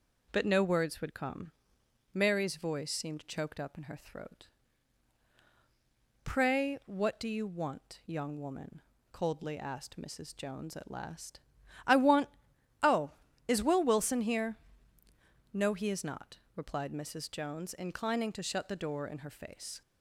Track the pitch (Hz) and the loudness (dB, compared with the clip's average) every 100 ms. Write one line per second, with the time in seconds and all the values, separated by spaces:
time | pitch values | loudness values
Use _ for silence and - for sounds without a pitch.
0 | _ _ _ 202 202 190 190 175 160 - | _ _ _ 0 6 4 6 4 2 -2
1 | 151 - 135 - 165 _ _ _ _ _ | -8 -6 -8 -6 -12 _ _ _ _ _
2 | _ 190 202 202 196 - 165 147 151 - | _ 2 2 4 0 -4 -4 -4 -4 -6
3 | 160 151 - - 156 - 139 - 143 - | -6 -8 -8 -4 -4 -4 -8 -8 -12 -12
4 | - - - - - _ _ _ _ _ | -14 -14 -14 -16 -20 _ _ _ _ _
5 | _ _ _ _ _ _ _ _ _ _ | _ _ _ _ _ _ _ _ _ _
6 | _ _ - 262 254 269 277 277 - 190 | _ _ -2 4 4 4 2 -2 -6 0
7 | 208 - 226 220 214 170 156 139 _ - | 0 0 -4 -2 -4 -2 -4 -6 _ -16
8 | - 160 143 147 143 135 - 156 _ _ | -6 -4 -4 -6 -8 -8 -12 -16 _ _
9 | _ - 170 156 156 147 139 135 - - | _ -2 -2 0 -4 -6 -6 -8 -10 -12
10 | 156 - 151 - 139 135 160 - - - | -12 -10 -12 -10 -10 -8 -8 -10 -10 -10
11 | - 165 - - _ _ - - - 262 | -10 -10 -14 -18 _ _ -20 -8 6 8
12 | 269 285 - - _ _ _ _ 302 208 | 10 6 4 -10 _ _ _ _ 6 6
13 | 147 - _ _ - 226 240 370 294 214 | 2 -10 _ _ 0 2 6 6 6 4
14 | - 247 220 226 226 220 - - _ _ | 4 0 2 0 -2 -6 -18 -20 _ _
15 | - _ _ _ _ 196 202 190 208 196 | -20 _ _ _ _ 2 2 2 -2 -2
16 | 160 - - - _ - 151 147 143 147 | -4 -6 -12 -20 _ -10 -6 -4 -4 -6
17 | 151 160 - - 147 156 180 - 180 - | -6 -8 -8 -6 -6 -6 -8 -6 -6 -4
18 | 220 233 220 196 175 190 - 196 160 147 | -2 0 0 -4 -4 -4 -4 -4 -2 -2
19 | 143 147 143 - - - - - _ _ | -4 -8 -12 -12 -16 -12 -12 -12 _ _